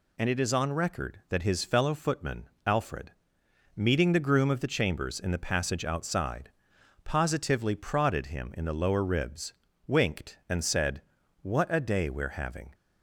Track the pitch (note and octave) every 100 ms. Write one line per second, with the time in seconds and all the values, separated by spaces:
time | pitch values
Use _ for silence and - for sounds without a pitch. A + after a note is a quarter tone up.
0 | _ - A#2 B2+ B2+ B2+ C#3 C#3+ E3+ -
1 | C2 - _ F2+ F#2 F2+ - A#2+ C#3 D3
2 | - - D2 A#1+ B1+ _ - G#2+ - -
3 | - _ _ _ _ _ _ - G#2+ C#3
4 | F3 E3+ C#3 C#3 C#3 C3 - - G#2 D2+
5 | C2 - F#2+ F2 - F#2 F2+ F2+ D2+ E2
6 | - G2 C#2 A#1+ - _ _ _ _ _
7 | - D#3 E3 D#3 - C3 A2 G#2 - D3
8 | D3 D#2+ C2+ D2 A#1+ - D#2+ D#2 F2 G2
9 | F#2+ F2 B1+ C2+ - _ _ _ - D3
10 | G#2+ D2 - - _ F2 - F2+ C#2+ C#2
11 | _ _ _ _ F#2+ B2 F3 E3 A2+ G2
12 | D#2 C#2 C2+ - C2 - B1 - _ _